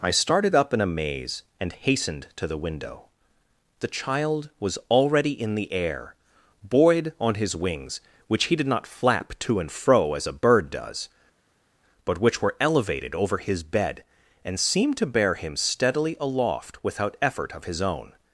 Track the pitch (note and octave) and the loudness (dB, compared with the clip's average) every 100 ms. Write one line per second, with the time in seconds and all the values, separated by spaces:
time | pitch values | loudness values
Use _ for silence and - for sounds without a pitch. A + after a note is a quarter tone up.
0 | F2 F2 - F3 G3+ D#3+ C#3 A#2 G2 D#2+ | 0 0 2 2 4 2 2 0 0 0
1 | D2+ C#2 B1+ - _ _ F#2 - - C3+ | -4 -4 -8 -12 _ _ -8 -4 -2 0
2 | - D2+ - - E2+ D#2+ E2 D#2 C2 A#1+ | -2 -8 -12 -8 -6 -4 -4 -6 -10 -14
3 | - _ _ _ _ _ _ _ A#2+ - | -20 _ _ _ _ _ _ _ -8 -6
4 | - C3+ D3+ D#3 D3 _ G2 - _ A#2+ | -4 -2 -2 -4 -6 _ -6 -6 _ 4
5 | C#3+ D3 D3 C3+ A2 G#2+ G2+ F#2 E2+ C2+ | 6 4 2 -2 -2 -2 -2 -2 -2 -4
6 | B1+ - _ _ _ _ G2 B2+ E3 E3+ | -10 -20 _ _ _ _ 0 6 6 4
7 | D#3+ - A2+ G#2 G2+ F2 F#2 D2+ C2 - | -2 -2 -2 0 -2 -2 -4 -4 -8 -14
8 | _ _ _ A2 - E3 C3+ A#2+ - - | _ _ _ 0 2 0 0 -2 -4 0
9 | B2 G#2 - - - G#2 D#2+ - - B2 | 2 2 -4 -8 -2 0 -2 -2 6 6
10 | D2+ D2 D2+ C#2+ A#2+ A#2 D2 C2 A1+ - | 6 -2 -4 0 4 4 2 -10 -10 -10
11 | - _ _ _ _ _ _ _ _ _ | -12 _ _ _ _ _ _ _ _ _
12 | - F2 A2+ - G2+ - D3+ D#3 G2+ C#2 | -4 2 2 4 -2 0 2 2 2 -4
13 | B1+ E2 G2 G2 - F#2 D#2+ G#2+ F2+ - | -4 -2 0 0 -2 -4 0 -2 -2 -6
14 | _ _ _ _ - F#2 - F3+ C#4 C4+ | _ _ _ _ -8 -4 0 2 0 0
15 | D3 A#2 G2+ E2+ D#2+ D2 - - B2+ C#3 | 0 2 2 0 -6 -4 -4 0 0 0
16 | D#3 E3 C#3 C3 A#2 C2+ - - G2+ - | -4 -4 -4 0 0 -2 -8 -6 -6 -2
17 | G#2 - C#3 - D2+ E2 F2+ E2+ F#2+ D#2 | -6 -2 -2 -2 -8 -8 -8 -2 -2 -4
18 | G#1+ _ _ | -10 _ _